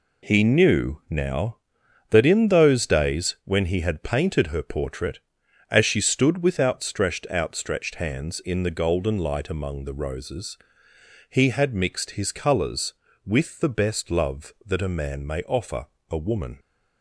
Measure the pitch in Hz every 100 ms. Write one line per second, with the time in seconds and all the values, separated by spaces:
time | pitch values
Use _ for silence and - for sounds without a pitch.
0 | _ _ - 104 107 143 180 78 62 73
1 | _ 76 69 67 107 - _ _ _ _
2 | _ 110 127 208 220 180 156 127 - 80
3 | 71 76 - - - 98 90 92 85 80
4 | - 123 185 - 80 80 - - 69 -
5 | 85 - _ _ _ _ _ 110 107 107
6 | - - 135 180 175 - 127 - - -
7 | 92 - - 87 80 - - 76 - -
8 | 85 67 78 - 90 90 90 82 82 90
9 | 104 107 78 73 71 78 71 69 69 69
10 | 69 65 - 78 107 - _ _ _ _
11 | - - _ 127 131 123 143 104 90 -
12 | - - 98 - 147 123 67 - - _
13 | _ _ - 117 165 - 160 110 104 -
14 | - 85 73 67 - _ - 92 95 85
15 | 71 69 71 78 - 127 - 64 - _
16 | _ 82 78 113 65 - _ _ _ _